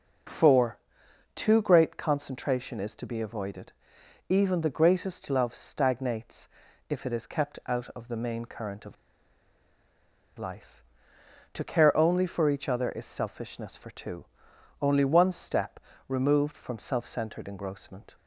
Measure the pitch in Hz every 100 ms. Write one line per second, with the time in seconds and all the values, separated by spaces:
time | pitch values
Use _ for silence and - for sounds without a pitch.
0 | _ _ - - 160 131 120 - _ _
1 | - - _ - - 220 214 175 165 -
2 | - 143 - 131 - 127 - 113 104 -
3 | 110 113 110 110 98 92 - _ _ -
4 | - - _ 190 190 180 156 - 165 185
5 | 190 - - 135 120 - - - 135 123
6 | 131 113 - - - - - _ _ 143
7 | 135 117 - - 147 - - 123 120 -
8 | 120 117 120 117 117 - 107 101 104 -
9 | _ _ _ _ _ _ _ _ _ _
10 | _ _ _ - 101 92 - - _ _
11 | _ _ - - - - - - 151 -
12 | 160 180 185 - 151 143 - 123 123 -
13 | - - 107 - 117 - 107 - 113 -
14 | 107 87 - _ - - - _ 143 143
15 | 139 165 185 180 - 117 98 - - -
16 | - 131 135 147 147 - - 110 - 123
17 | - - 110 - 98 98 98 98 - 90
18 | - -